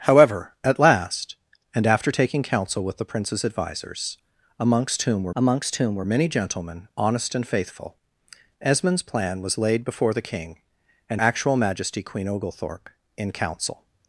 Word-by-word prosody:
However, 145 +2 +7
at - - +3
last, - - +5 0.4
and 110 - +2
after 110 +6 +4
taking 135 +1 +1
counsel 100 -5 -1
with 95 0 -5
the - - -5
Prince's 105 -2 -3
advisers, - - -5 0.4
amongst 120 +2 +2
whom 110 -6 +1
were 90 -2 -5
amongst 125 +2 +2
whom 120 -6 0
were 95 -1 -5
many 140 - +2
gentlemen, 90 - -4
honest 115 +4 0
and 125 -2 -2
faithful, 95 -6 -5 0.6
Esmond's 175 +7 +3
plan 95 0 -4
was 95 +2 -1
laid 110 +1 +1
before 120 -3 0
the 115 - -2
King, 80 -4 -9 0.5
and - - -2
actual 120 +4 +3
Majesty 100 -6 -1
Queen 100 0 -6
Oglethorpe, 100 0 -7 0.3
in 100 -2 -5
council. - - -4
110 Hz, 155 wpm, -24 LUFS, 95-125 Hz, 0.6 s, However